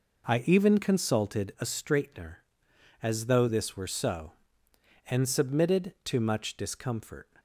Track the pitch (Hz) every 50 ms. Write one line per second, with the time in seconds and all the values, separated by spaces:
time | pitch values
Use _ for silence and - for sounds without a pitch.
0 | _ _ _ _ _ - 117 123 123 - 180 196 196 208 208 202 - - 196 180
1 | - - 131 110 104 - - 110 98 98 - - 117 - - - - - 156 143
2 | 139 - _ - 85 82 82 - _ _ _ _ _ _ _ _ _ - _ _
3 | - 113 113 110 113 117 127 123 120 120 110 110 104 - - 101 92 90 - -
4 | - 123 92 82 78 78 - _ _ _ _ _ _ _ _ _ _ _ _ _
5 | _ - 123 127 131 131 - - 143 127 139 151 170 170 190 190 180 185 - _
6 | _ - - 123 113 110 110 107 - - - - 104 95 - _ - 131 117 110
7 | - - - 69 - _ _ -